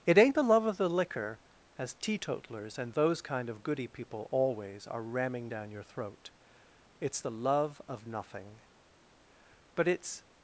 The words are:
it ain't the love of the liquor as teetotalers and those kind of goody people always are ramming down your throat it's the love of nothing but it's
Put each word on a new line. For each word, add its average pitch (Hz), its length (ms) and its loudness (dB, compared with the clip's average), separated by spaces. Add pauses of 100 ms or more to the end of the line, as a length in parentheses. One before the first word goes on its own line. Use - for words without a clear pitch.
it 175 120 8
ain't 262 180 10
the 302 100 4
love 226 220 6
of 214 120 0
the 185 120 2
liquor 123 520 -2 (360)
as 131 160 -6
teetotalers 117 840 -6
and 120 160 -6
those 160 260 2
kind 127 280 -4
of 107 140 -8
goody 135 260 -2
people 113 420 -10
always 107 560 0
are 117 160 -6
ramming 123 460 -4
down 107 240 -8
your 104 120 -10
throat - 480 -10 (680)
it's - 220 -4
the 127 120 -6
love 139 520 0
of 113 240 -10
nothing 104 540 -10 (1120)
but 170 140 4
it's - 360 -4 (180)